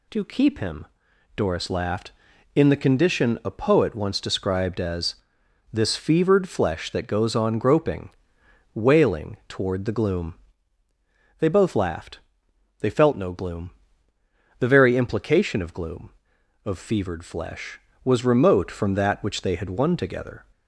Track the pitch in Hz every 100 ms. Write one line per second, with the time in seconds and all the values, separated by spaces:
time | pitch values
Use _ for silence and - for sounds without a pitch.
0 | _ 220 185 - 277 - 95 78 85 _
1 | _ _ _ - 101 87 - 92 87 90
2 | - _ _ _ _ - 143 139 139 131
3 | 175 - 127 113 98 - - 196 92 107
4 | 101 - 110 - 101 92 92 90 87 85
5 | 85 - _ _ _ _ _ 110 107 -
6 | - 160 180 196 185 - 95 85 - 95
7 | 76 107 113 117 113 113 127 160 - 82
8 | 82 _ _ _ _ _ _ 117 113 156
9 | 131 80 - - _ - 95 95 98 110
10 | 104 92 82 - _ _ _ _ _ _
11 | _ _ _ _ 160 196 185 117 90 80
12 | - - _ _ _ _ _ _ 107 -
13 | 151 98 92 90 92 85 87 _ _ _
14 | _ _ _ _ _ _ 123 135 127 123
15 | 120 104 - 151 208 110 85 - 82 -
16 | - _ _ _ _ _ 110 95 - 110
17 | 92 82 - 85 85 90 - - _ _
18 | 127 123 123 120 170 120 85 - 101 98
19 | 101 - 104 - 101 87 90 92 147 175
20 | 90 82 - - _ _